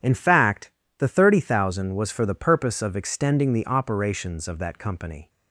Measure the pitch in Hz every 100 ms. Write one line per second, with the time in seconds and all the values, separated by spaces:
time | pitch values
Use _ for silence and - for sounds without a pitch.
0 | 127 123 - 175 110 104 - _ _ _
1 | 135 - 196 202 - 113 98 92 95 95
2 | 107 - 107 92 - 165 127 - 107 95
3 | - - 143 143 139 113 - 131 127 104
4 | 104 98 92 82 85 82 85 - 107 90
5 | 85 73 - _ _